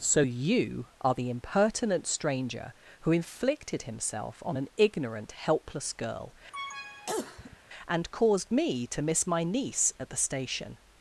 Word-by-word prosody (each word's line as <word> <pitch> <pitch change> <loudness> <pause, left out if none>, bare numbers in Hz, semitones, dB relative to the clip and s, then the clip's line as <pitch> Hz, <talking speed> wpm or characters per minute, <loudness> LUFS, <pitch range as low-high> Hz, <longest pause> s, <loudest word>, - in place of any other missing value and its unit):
"So 155 - +7
you 130 - +2
are 130 -1 +4
the 125 -1 -4
impertinent 200 - +2
stranger 130 -4 -1 0.3
who 160 - +2
inflicted 245 - 0
himself - - -5
on - - -3
an 135 +1 -3
ignorant, 135 - +2
helpless 155 -2 -1
girl, - - -7 1.5
and 170 -1 -1
caused 215 -3 +3
me 240 - +2
to 150 - -4
miss 160 +2 +3
my 170 -2 +1
niece 245 +11 +3
at - - -9
the - - -10
station. 130 - 0
160 Hz, 130 wpm, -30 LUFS, 125-200 Hz, 1.5 s, So